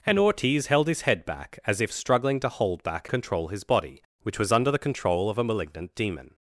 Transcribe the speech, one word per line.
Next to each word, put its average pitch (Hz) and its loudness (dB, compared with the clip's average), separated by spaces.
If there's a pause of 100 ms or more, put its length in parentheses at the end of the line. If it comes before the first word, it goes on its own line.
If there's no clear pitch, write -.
And 104 4
Ortiz 127 2
held 147 4
his 165 -2
head 104 0
back, 71 -10
as 107 0
if 107 0
struggling 135 2
to 131 0
hold 95 -2
back 82 -6
control 98 -2
his 98 -8
body, - -2 (200)
which - -6
was 101 0
under 123 4
the 143 0
control 98 0
of 104 -2
a 120 -2
malignant 90 -6
demon. 80 -6 (200)